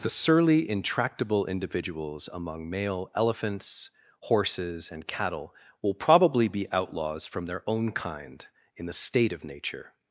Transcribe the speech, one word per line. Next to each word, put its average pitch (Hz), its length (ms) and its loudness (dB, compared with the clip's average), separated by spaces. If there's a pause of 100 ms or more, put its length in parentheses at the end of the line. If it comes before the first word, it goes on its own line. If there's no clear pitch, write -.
The 113 80 0
surly, 160 600 6
intractable 107 760 0
individuals 82 840 -4
among 82 380 -8
male 95 460 -4
elephants, 107 720 -2 (320)
horses, 90 680 0
and 80 160 -10
cattle 87 480 -6 (260)
will 101 140 0
probably 156 540 6
be 98 220 -4
outlaws 82 540 -2
from 87 220 -6
their 90 200 -6
own 113 260 0
kind 73 520 -8 (320)
in 87 80 -8
the 85 80 -6
state 117 400 2
of 80 100 -2
nature. 71 520 -10 (160)